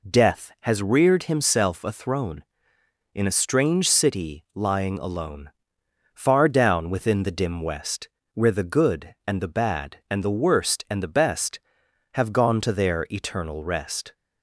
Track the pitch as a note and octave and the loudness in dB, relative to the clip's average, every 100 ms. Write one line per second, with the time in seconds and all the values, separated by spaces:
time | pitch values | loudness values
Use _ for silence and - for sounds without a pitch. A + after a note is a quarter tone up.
0 | G2 A#2+ A2 - - _ - G#2 G2 C3 | 2 4 4 2 -12 _ -4 -2 2 4
1 | F3 F#3 - D#3 - A#2 G2 F2 - - | 4 4 0 -2 0 2 2 0 -8 -6
2 | - C#3 A2 D2+ _ _ _ _ _ _ | -6 -4 -4 -8 _ _ _ _ _ _
3 | _ - G2 - - C3 D3 F3+ F#3 - | _ -2 0 0 0 2 2 0 2 2
4 | D3+ G2 D#2+ D2+ _ F#2+ G#2 G2 F#2+ F#2+ | 2 0 -8 -10 _ -4 -2 0 -2 -4
5 | F2+ F2 D#2+ D2 D2 _ _ _ _ _ | -6 -6 -8 -12 -18 _ _ _ _ _
6 | _ - - C3+ D#3 C3 A#2 F2 E2 F#2+ | _ -4 2 4 4 4 4 2 0 -2
7 | A2+ G2+ F#2+ E2+ F2+ E2+ D#2+ D2 - - | 0 0 0 -2 -2 -2 -6 -6 -8 -10
8 | - _ _ - A2+ G2+ F2 C#3+ D#3 D#2 | -12 _ _ 2 2 2 0 2 2 0
9 | - _ - G2 F2 A2 A2+ D#2+ C#2+ - | -10 _ -6 -4 -2 -2 -2 -2 -8 -18
10 | _ G2+ G2+ G#2 E3 C3 - - - G2+ | _ -2 -2 0 2 2 0 -6 -4 -6
11 | F2+ C3+ D#3 F2 - - _ _ _ _ | -2 0 0 0 -6 -8 _ _ _ _
12 | _ - A2+ G#2 A#2+ A2+ A#2 G2+ F#2+ E2 | _ -4 0 2 2 2 0 0 0 0
13 | - G2+ - G2 D#2+ D2+ D#2+ E2+ D2+ - | -4 -6 -6 -6 -6 -8 -4 -6 -4 -10
14 | - _ _ _ | -10 _ _ _